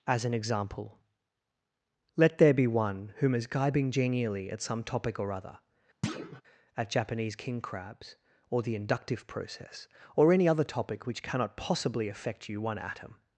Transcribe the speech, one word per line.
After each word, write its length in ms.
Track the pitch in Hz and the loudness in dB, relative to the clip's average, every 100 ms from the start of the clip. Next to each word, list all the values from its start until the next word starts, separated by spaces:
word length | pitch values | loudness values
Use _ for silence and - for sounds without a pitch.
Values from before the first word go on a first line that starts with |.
| - | 0
As 180 | 123 | 0
an 80 | 123 | 0
example, 640 | 117 110 107 101 - 107 - _ _ _ _ _ _ _ _ _ _ _ | -2 0 -2 -2 -8 -12 -16 _ _ _ _ _ _ _ _ _ _ _
let 240 | - 160 - | 4 4 8
there 160 | 156 | 8
be 120 | 135 123 | 8 4
one 460 | 113 107 95 104 - | 4 2 -2 -8 -2
whom 180 | 139 | 0
is 100 | 120 | 2
gibing 460 | 117 139 139 143 135 | -2 0 2 2 2
genially 580 | 131 127 123 113 98 95 | 2 2 0 0 -2 -6
at 120 | 107 | -8
some 220 | - 117 | -4 -4
topic 360 | 110 120 117 104 | -2 -2 -2 -4
or 120 | 101 | -4
other, 280 | 95 - - _ _ _ _ - - - - _ _ _ - | -4 -10 -18 _ _ _ _ -6 -6 -12 -16 _ _ _ -6
at 120 | 113 | -2
Japanese 440 | 127 110 113 110 | -2 -2 -4 -4
king 260 | 104 - 120 | -6 -8 -8
crabs, 560 | - 95 92 120 - - _ _ _ | -8 -10 -10 -14 -18 -20 _ _ _
or 120 | 123 | -2
the 140 | 117 107 | 0 -4
inductive 500 | 104 117 - - - | 0 -2 0 -6 -4
process, 640 | - 92 - - - - - - - | -10 -8 -12 -14 -16 -18 -20 -4 6
or 160 | 156 | 6
any 160 | 185 175 | 8 6
other 160 | 156 | 4
topic 440 | 143 123 110 107 - | 0 -2 -4 -6 -6
which 160 | 113 | -8
cannot 340 | - 127 110 - | -4 -2 -2 -4
possibly 500 | - 175 143 120 104 | -2 -2 0 -2 -4
affect 400 | 101 120 107 - | -4 -8 -8 -8
you 140 | 104 | -4
one 160 | 110 104 | -4 -4
atom. 380 | 95 - - - _ | -8 -10 -14 -20 _